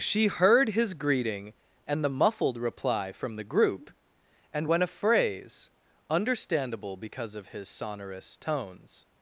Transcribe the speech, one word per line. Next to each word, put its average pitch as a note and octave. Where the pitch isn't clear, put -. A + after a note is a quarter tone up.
She A3
heard A3+
his G3+
greeting A2+
and D3+
the D3
muffled C#3
reply A2+
from A2+
the G#2+
group, B2+
and D3+
when E3
a F3+
phrase B2
understandable C#3
because G#2+
of G2+
his G2+
sonorous G2+
tones. G#2